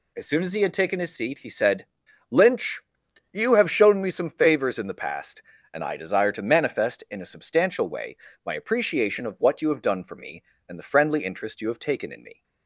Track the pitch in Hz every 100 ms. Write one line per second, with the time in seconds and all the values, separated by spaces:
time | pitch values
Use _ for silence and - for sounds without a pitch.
0 | _ - - 151 180 208 196 185 185 185
1 | 170 - 117 139 - - 104 98 - _
2 | _ _ _ 131 226 254 - - _ _
3 | _ _ _ 196 233 220 185 - 208 196
4 | 190 175 165 - 160 156 131 120 98 92
5 | 76 73 - - _ _ _ 80 73 76
6 | 82 98 104 101 101 160 135 - 113 -
7 | - 101 87 80 - 160 185 - 92 67
8 | 58 - - _ 87 78 - 240 220 151
9 | 104 117 120 98 123 151 156 139 120 92
10 | 90 - 67 82 _ _ - 87 - 139
11 | 151 147 92 92 107 - 110 120 - 139
12 | 78 58 57 - _ _